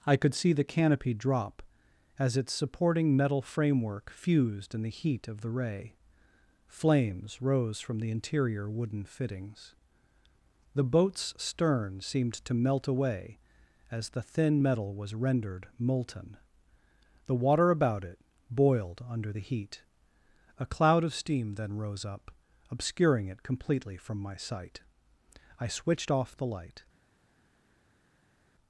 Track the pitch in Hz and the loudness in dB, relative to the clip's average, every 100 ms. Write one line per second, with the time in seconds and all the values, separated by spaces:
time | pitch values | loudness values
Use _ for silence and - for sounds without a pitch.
0 | - 139 147 - 180 147 143 170 160 143 | 4 4 4 4 4 4 2 2 4 4
1 | 127 107 127 131 101 - - _ _ _ | 0 -2 0 0 -2 -10 -20 _ _ _
2 | _ - 131 123 123 - 139 - 175 165 | _ -2 0 2 -2 -4 -4 0 2 4
3 | 160 135 139 139 - - 147 135 110 101 | 4 4 4 0 -4 0 2 2 0 -6
4 | - - 180 165 120 101 98 113 110 - | -12 -6 2 4 2 -2 -8 -6 -6 -4
5 | 160 120 - 107 117 123 120 101 113 _ | -4 -4 -6 -10 -6 -4 -4 -8 -12 _
6 | _ _ _ _ _ _ _ - 156 147 | _ _ _ _ _ _ _ 0 4 4
7 | 113 92 107 - 131 135 113 107 - 113 | 2 -4 -12 -6 0 2 0 -6 -6 -4
8 | 113 110 - 151 127 104 104 113 117 104 | -4 -4 -2 0 0 -2 -4 -6 -4 -6
9 | 98 - 123 98 101 107 - _ _ _ | -10 -8 -8 -8 -12 -16 -20 _ _ _
10 | _ _ _ _ _ _ _ 143 131 156 | _ _ _ _ _ _ _ -2 2 4
11 | 190 - - - - - 170 131 101 95 | 2 -2 -10 -8 -10 -2 0 2 -2 -8
12 | - 139 120 110 - 120 127 135 139 127 | -4 -2 -2 -4 -4 0 2 2 0 0
13 | 135 98 90 - _ _ _ _ _ 113 | 0 -2 -8 -18 _ _ _ _ _ -8
14 | 110 123 - - 156 147 135 117 101 98 | -6 -8 -4 2 4 6 4 2 -2 -6
15 | 104 110 131 127 107 92 95 - 120 131 | -8 -2 2 2 0 -10 -14 -2 0 0
16 | 120 - 90 104 _ _ _ _ _ _ | -2 -10 -16 -20 _ _ _ _ _ _
17 | _ _ - 127 131 151 175 165 135 104 | _ _ -2 0 4 6 6 4 2 0
18 | 92 92 _ _ _ 120 139 123 90 90 | -8 -14 _ _ _ 4 4 4 -2 -10
19 | 120 117 107 104 98 117 101 - _ _ | -8 -6 -4 -6 -4 -6 -6 -14 _ _
20 | _ _ _ _ _ - 127 - 160 165 | _ _ _ _ _ -10 -10 4 6 6
21 | 165 - - 143 110 101 107 104 107 101 | 4 -4 -2 -2 -2 -6 -6 -6 -6 -8
22 | 104 98 - - _ _ _ 123 - - | -8 -10 -16 -20 _ _ _ -8 -6 4
23 | 170 123 95 95 - 127 - 135 110 90 | 4 6 0 -8 -6 -4 0 -2 -2 -14
24 | - 107 98 98 - 104 87 - _ _ | -8 -6 -6 -8 -8 -10 -10 -18 _ _
25 | _ _ _ - _ - 120 - - 170 | _ _ _ -20 _ -8 -6 -4 0 0
26 | - 139 127 - 127 98 85 - - _ | 2 0 0 -6 -6 -6 -12 -20 -20 _
27 | _ _ _ _ _ _ _ _ _ _ | _ _ _ _ _ _ _ _ _ _
28 | _ _ _ _ _ _ | _ _ _ _ _ _